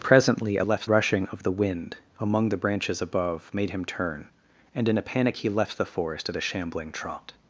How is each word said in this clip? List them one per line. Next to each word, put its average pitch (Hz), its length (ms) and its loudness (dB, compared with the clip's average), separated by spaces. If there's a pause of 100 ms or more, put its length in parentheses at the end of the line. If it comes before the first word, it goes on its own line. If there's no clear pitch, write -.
Presently 117 560 6
a 95 80 6
left 101 280 2
rushing 104 440 4
of 101 100 -12
the 98 80 0
wind 92 460 -2 (220)
among 107 300 2
the 101 80 0
branches 101 440 -2
above 87 520 -4
made 101 180 -2
him 92 140 -6
turn 80 420 -6 (480)
and 117 120 0
in 110 100 2
a 98 60 0
panic 123 340 0
he 113 120 -4
left 104 280 -2
the 92 80 0
forest 80 440 -4
at 87 80 -6
a 80 40 -4
shambling 82 520 -6
trot. - 400 -12 (160)